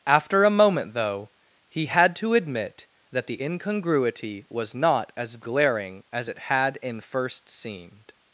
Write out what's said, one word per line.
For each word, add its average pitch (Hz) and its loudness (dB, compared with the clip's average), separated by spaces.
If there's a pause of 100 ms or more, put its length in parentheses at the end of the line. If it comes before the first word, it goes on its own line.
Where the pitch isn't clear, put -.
After 156 4
a 208 8
moment, 196 4
though, 107 -2 (360)
he 156 -4
had 175 4
to 226 -2
admit 135 -2 (240)
that 123 -4
the 131 -6
incongruity 147 -2
was 113 -6
not 135 0
as 120 -8
glaring 110 -2 (100)
as 120 -6
it - -8
had 135 -2
in 117 -8
first - -6
seemed. 101 -14 (180)